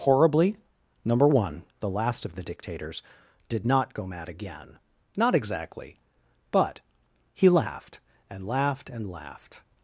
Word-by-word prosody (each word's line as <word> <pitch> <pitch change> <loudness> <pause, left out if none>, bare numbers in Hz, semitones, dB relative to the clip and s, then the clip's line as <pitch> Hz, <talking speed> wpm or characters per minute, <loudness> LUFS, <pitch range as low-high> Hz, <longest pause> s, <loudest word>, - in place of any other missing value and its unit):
Horribly, 160 +8 +5 0.5
Number 120 +5 +5
One, 100 - +2 0.2
the 105 - -3
last 110 +5 -1
of 100 - -8
the 90 - -9
dictators, - - -9 0.5
did 115 0 -3
not 130 -1 +3
go - - -7
mad 90 -2 -9
again; 90 -3 -13 0.4
not - - +3
exactly, - - -4 0.5
but - - +2 0.5
he 190 - +7
laughed, 175 -3 0 0.3
and 95 -1 -11
laughed 140 +3 -1
and 115 -6 -8
laughed... 85 -1 -14
115 Hz, 135 wpm, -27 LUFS, 95-140 Hz, 0.5 s, he